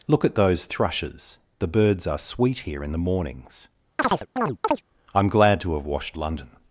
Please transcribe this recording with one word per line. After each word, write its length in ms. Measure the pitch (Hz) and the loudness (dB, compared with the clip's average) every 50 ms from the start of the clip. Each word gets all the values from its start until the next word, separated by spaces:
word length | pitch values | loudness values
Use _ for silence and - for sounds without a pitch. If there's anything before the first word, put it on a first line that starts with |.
| _ | _
Look 180 | - 151 147 - | 2 2 4 4
at 80 | 151 - | 2 4
those 320 | 110 101 92 90 85 - | 4 4 4 4 2 -2
thrushes, 720 | - - - 113 85 - - 78 71 - - - - - _ _ _ _ _ | -8 -2 -2 -2 0 0 -4 -6 -8 -8 -8 -10 -10 -10 _ _ _ _ _
the 80 | 98 | -6
birds 400 | 85 82 110 107 104 101 90 - | 0 2 4 4 4 2 0 -2
are 100 | 85 73 | -4 -4
sweet 420 | 71 - - - - 123 127 131 - | -2 -2 -4 0 0 0 0 0 -4
here 240 | - 87 73 71 71 | -8 -8 -8 -6 -6
in 80 | 73 | -4
the 60 | 78 | -4
mornings. 720 | 85 87 90 92 92 85 69 62 64 62 - - - - _ _ _ _ _ _ - 294 247 190 - - _ _ 254 233 160 - - - 440 294 - _ _ _ _ _ - | -2 -2 0 0 0 -2 -4 -8 -12 -16 -12 -12 -12 -12 _ _ _ _ _ _ -2 0 0 0 0 -2 _ _ -2 -2 -2 -2 -2 -2 -2 -2 -2 _ _ _ _ _ -2
I'm 160 | - 98 101 101 | 0 2 2 4
glad 320 | 101 107 104 104 101 85 | 6 6 6 6 4 2
to 140 | - 90 78 | 0 -4 -4
have 100 | 76 71 | -4 -4
washed 320 | 73 73 71 - - - | -4 -4 -4 -4 -8 -8
London." 400 | 80 76 78 80 73 65 - _ _ _ _ | -6 -4 -4 -4 -6 -8 -14 _ _ _ _